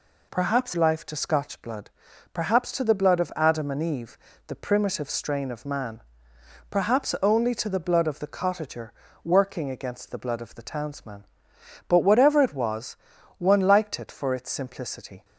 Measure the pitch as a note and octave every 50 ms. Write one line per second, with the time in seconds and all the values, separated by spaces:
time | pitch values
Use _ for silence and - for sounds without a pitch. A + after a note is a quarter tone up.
0 | _ _ _ _ _ _ - F3+ F3+ F3 G#3+ B3+ - - - E3+ E3 D#3+ D#3+ D#3
1 | - - D3+ - - - D#3+ C#3+ C#3 - - _ - A#2 A2+ G#2+ - - _ _
2 | _ - - - - _ _ - E3 D#3 G#3+ B3 - - - - B3+ G#3+ G#3+ F#3
3 | F#3+ F#3 F3+ E3 F3 - - - D#3 D#3+ D#3+ D#3 D3 C#3+ C#3 C#3+ D#3+ E3+ D3+ B2
4 | A#2 - - _ _ - - _ _ - D#3 _ - - G3+ G#3+ G#3 G3 - -
5 | C#3+ - - - - - C#3+ C#3+ C#3 C3 B2 A2+ - C#3+ C#3+ C#3 C3 A#2 A2 A2
6 | _ _ _ _ _ _ _ _ _ - - - - _ - G3+ F3+ F3+ A#3+ B3+
7 | - - - - - G#3 A3 A3+ A#3 B3 A#3+ - - G#3+ F3+ F3+ D#3+ F3+ F3 E3+
8 | D#3+ D#3 C#3 - D3+ - - - F#3+ F#3 F3+ - D#3 - - B2 A2+ A2 _ _
9 | _ - _ _ _ E3+ F3 F#3+ G3 G3 - F3+ D3 C3+ C3 - - B2+ B2 -
10 | - _ - A#2 - B2 A#2+ A2 A#2 - - - - - - D3+ D3 D3+ C#3+ -
11 | _ A2+ G#2 G2+ G2+ _ _ _ _ _ _ _ - - - - _ _ F3 F3
12 | D#3 F#3+ G#3+ A#3 C4 D4 C#4+ D4+ C#4 - D3+ C#3 B2 A2 A2 A2+ A#2 - - _
13 | _ _ _ _ _ _ _ _ F3 F#3 G3+ G3+ F#3 F#3+ G3 G#3+ G#3 - - -
14 | A2+ - - - C#3+ C3+ B2+ B2+ _ - - - C3+ B2+ - - B2+ - - -
15 | - - G2 F#2+ _ _ _